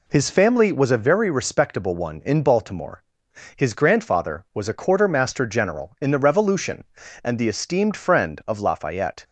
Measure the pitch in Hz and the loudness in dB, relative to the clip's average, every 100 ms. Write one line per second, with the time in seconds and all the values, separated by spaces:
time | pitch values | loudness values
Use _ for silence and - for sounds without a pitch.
0 | _ 147 135 - 208 247 214 131 131 123 | _ -2 2 2 4 4 2 2 0 2
1 | 110 190 214 135 - - 143 120 95 87 | 2 2 0 -2 -2 -2 -2 -2 -4 -4
2 | 85 78 90 151 143 117 - 90 71 - | -6 -6 -2 2 4 2 0 -10 -10 -14
3 | _ _ _ - - - 131 104 147 226 | _ _ _ -20 -20 -2 -2 2 2 2
4 | - 87 82 80 _ 107 104 - - 190 | 0 -2 -2 -10 _ -8 -6 -4 0 2
5 | 208 143 127 - 120 110 98 73 69 _ | 2 2 -2 -2 -2 0 -2 -4 -12 _
6 | 139 143 143 165 208 196 - - - _ | -2 2 4 4 2 0 -4 -10 -14 _
7 | - - - 117 113 101 - 180 214 196 | -20 -8 -6 -2 -2 -2 -4 -2 -2 -2
8 | - 165 87 76 - 107 98 80 76 90 | 2 2 2 -6 -8 -2 -2 -2 -6 -4
9 | 90 - - | -6 -6 -20